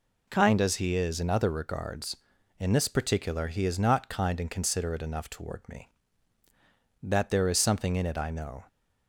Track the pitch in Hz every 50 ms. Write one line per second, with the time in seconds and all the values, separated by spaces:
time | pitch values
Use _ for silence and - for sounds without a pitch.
0 | _ _ _ _ _ _ - 185 202 208 110 98 98 95 - - 95 92 90 92
1 | 90 82 80 85 85 87 92 110 110 92 78 78 78 - - - 80 - - 76
2 | - - - _ _ _ _ _ _ _ _ _ 95 92 107 147 - - _ -
3 | - - 110 98 - 92 80 82 80 82 82 104 95 92 87 92 104 113 131 127
4 | - _ - - 95 90 90 85 87 82 - 92 85 - - 90 85 82 82 80
5 | 80 80 80 78 - - - - 80 78 - - _ - - - - _ _ _
6 | _ _ _ _ _ _ _ _ _ _ _ _ _ _ _ _ _ _ _ _
7 | - 98 98 101 101 - - 98 92 90 87 - - 113 107 95 - 90 90 92
8 | 90 85 78 78 76 80 80 80 78 69 65 67 - _ _ _ _ _ _ _
9 | _